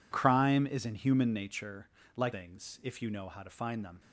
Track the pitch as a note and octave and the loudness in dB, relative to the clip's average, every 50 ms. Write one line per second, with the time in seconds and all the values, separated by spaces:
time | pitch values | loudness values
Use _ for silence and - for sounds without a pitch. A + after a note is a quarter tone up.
0 | _ _ - - - C3+ B2+ C3 C3+ C#3 C#3 C#3 C#3 C#3 C3+ C3 - A#2+ G#2+ G2+ | _ _ -6 4 6 6 6 8 6 6 6 4 2 2 -2 -4 -4 -6 -8 -2
1 | - C3+ C3+ C3 B2+ A#2 A2 G#2 G2 G2 - - G#2+ G#2 G2 G2 G2 _ _ _ | 2 4 4 4 4 2 0 -2 -4 -6 -8 -10 -10 -10 -12 -12 -16 _ _ _
2 | - - _ A#2 B2+ B2 A#2 G2 F2+ F2 F2+ G2+ - - - - - B2+ - - | -20 -16 _ -4 -2 -2 -2 -8 -12 -14 -18 -18 -16 -18 -18 -10 -10 -10 -8 -6
3 | B2 A2+ G#2 G2+ F#2+ F#2 - G2+ F#2+ F#2+ - - A#2 A#2 A#2 A2+ G2+ F2+ F2 F2 | -6 -6 -6 -6 -10 -12 -14 -14 -16 -16 -10 -8 -6 -6 -4 -6 -8 -10 -14 -18
4 | _ _ | _ _